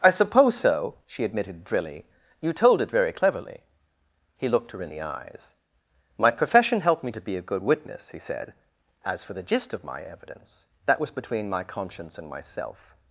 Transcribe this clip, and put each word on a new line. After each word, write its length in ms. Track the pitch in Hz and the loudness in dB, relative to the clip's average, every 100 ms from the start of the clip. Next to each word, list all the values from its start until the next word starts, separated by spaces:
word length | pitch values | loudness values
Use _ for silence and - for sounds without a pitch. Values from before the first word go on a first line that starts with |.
"I 60 | 185 | 6
suppose 480 | 180 202 247 269 - | 6 4 6 6 6
so," 380 | 113 78 82 - | 2 2 -2 -8
she 180 | _ - | _ -6
admitted 400 | - 107 95 85 | -4 -2 -6 -10
drily. 440 | 90 104 82 73 - _ _ _ | -4 -2 -2 -12 -18 _ _ _
"You 140 | 160 | -6
told 280 | 160 240 190 | 4 4 6
it 80 | 110 | 2
very 240 | 113 85 | 2 2
cleverly." 480 | - 190 110 90 - _ _ _ _ _ _ _ _ | 2 0 0 -12 -18 _ _ _ _ _ _ _ _
He 100 | 131 | 2
looked 240 | 117 - | 2 0
her 100 | 101 | -10
in 100 | 85 | -10
the 120 | 78 | -8
eyes. 540 | 78 71 - - - _ _ _ _ _ _ - | -8 -8 -12 -18 -20 _ _ _ _ _ _ 2
"My 120 | 110 | 2
profession 500 | - 147 233 233 220 | 4 6 6 6 2
helped 220 | 165 165 | 2 0
me 80 | 127 | -2
to 80 | 113 | -6
be 140 | 92 | -4
a 140 | 92 90 | -6 -2
good 140 | 95 | -4
witness," 480 | 98 151 - - - | 0 0 -2 -16 -14
he 80 | 80 | -14
said. 340 | - 69 - - _ _ _ _ 98 | -8 -8 -8 -14 _ _ _ _ -8
"As 180 | 92 | -6
for 80 | - | -8
the 100 | 95 | -10
gist 300 | 90 247 - | -2 -2 -2
of 120 | - | -8
my 180 | 73 67 | -8 -12
evidence, 640 | - 85 - - - - _ _ | -12 -16 -16 -18 -18 -20 _ _
that 160 | - 135 | 0 0
was 100 | 151 | 0
between 380 | - - 113 104 | -6 -6 -4 -2
my 140 | 92 | -4
conscience 560 | 92 - 92 - 82 - | -6 -8 -10 -10 -14 -14
and 100 | 78 | -12
myself." 680 | 69 - - 57 52 - _ _ | -12 -10 -8 -10 -12 -20 _ _